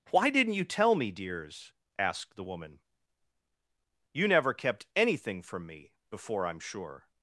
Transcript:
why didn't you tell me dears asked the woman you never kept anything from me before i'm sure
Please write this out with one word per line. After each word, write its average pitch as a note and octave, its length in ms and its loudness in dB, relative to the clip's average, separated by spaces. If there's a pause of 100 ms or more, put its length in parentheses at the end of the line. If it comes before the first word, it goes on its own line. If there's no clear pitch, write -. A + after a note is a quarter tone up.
why G3+ 200 6
didn't B3+ 260 4
you F#3+ 100 0
tell A3 300 4
me B2 160 0
dears F2 600 -10 (260)
asked - 360 -2
the G2 80 -10
woman E2 380 -10 (1300)
you F3+ 140 0
never D3 260 4
kept - 420 -4
anything D#3 480 0
from F2 240 -10
me D#2 260 -20 (160)
before G#2 380 -4
i'm E2 120 -6
sure D#2 500 -12 (140)